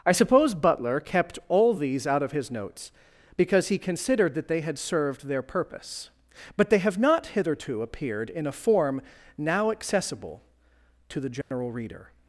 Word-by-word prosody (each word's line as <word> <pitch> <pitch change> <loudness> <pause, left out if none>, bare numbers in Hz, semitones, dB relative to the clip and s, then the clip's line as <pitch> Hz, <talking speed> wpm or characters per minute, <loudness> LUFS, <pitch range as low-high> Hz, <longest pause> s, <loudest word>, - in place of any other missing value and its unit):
I 180 - +7
suppose 255 +6 +6
Butler 130 -4 +2
kept 175 +3 -1
all 220 +7 +5
these 140 -5 -3
out 140 +1 +2
of 135 - -4
his 145 -4 -4
notes 105 -7 -10 0.4
because 180 0 +3
he 195 - +1
considered 185 +2 +1
that 155 - -5
they 165 0 -1
had 155 -3 -5
served 145 -3 -2
their 135 -2 -2
purpose; - - -7 0.5
but 210 +1 +3
they 215 - +7
have 205 0 0
not 310 +7 +4
hitherto 160 - -3
appeared 115 -2 -6
in 160 -3 -6
a 140 - -3
form 145 - +2 0.4
now 190 +9 +1
accessible 220 -3 -4 0.7
to - - -6
the 135 -1 -5
general 125 -1 -6
reader. 110 - -11
155 Hz, 165 wpm, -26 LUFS, 135-200 Hz, 0.7 s, I